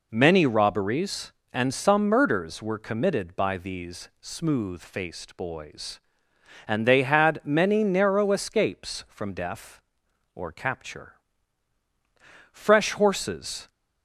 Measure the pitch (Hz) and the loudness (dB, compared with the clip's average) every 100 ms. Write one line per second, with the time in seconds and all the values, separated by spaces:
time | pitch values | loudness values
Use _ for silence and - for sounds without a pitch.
0 | _ 113 143 190 147 107 104 101 98 131 | _ 4 6 6 4 4 2 2 -2 -4
1 | 196 - - _ _ 123 127 - - 202 | -4 -8 -14 _ _ -2 -2 0 2 4
2 | 208 226 277 104 82 - 110 107 - 113 | 4 2 2 0 -4 -10 -8 -8 -6 -2
3 | 180 143 87 - 95 95 95 92 87 90 | 0 -2 -6 -4 -2 -2 -6 -8 -10 -14
4 | - _ - - 165 139 98 87 - 107 | -18 _ -16 -6 -2 0 -2 -8 -10 -8
5 | 90 - - - 90 80 76 - - - | -8 -12 -18 -12 -10 -10 -14 -14 -16 -16
6 | _ _ _ _ _ - - 107 113 131 | _ _ _ _ _ -18 -2 0 4 4
7 | 131 151 156 156 147 147 190 214 208 180 | 4 4 4 2 -2 2 2 2 2 2
8 | 202 196 202 196 - 220 151 90 - - | 2 2 0 -2 -2 0 0 -4 -14 -14
9 | - - 101 90 87 85 - - _ _ | -16 -10 -10 -6 -8 -8 -16 -20 _ _
10 | _ _ _ - 87 - 131 123 - - | _ _ _ -12 -12 -6 -6 -6 -12 -18
11 | - _ _ _ _ _ _ _ _ _ | -18 _ _ _ _ _ _ _ _ _
12 | _ _ - - _ - - 214 - - | _ _ -20 -20 _ -6 4 4 4 2
13 | 202 185 - 80 - - - _ _ _ | 2 2 -6 -8 -10 -12 -14 _ _ _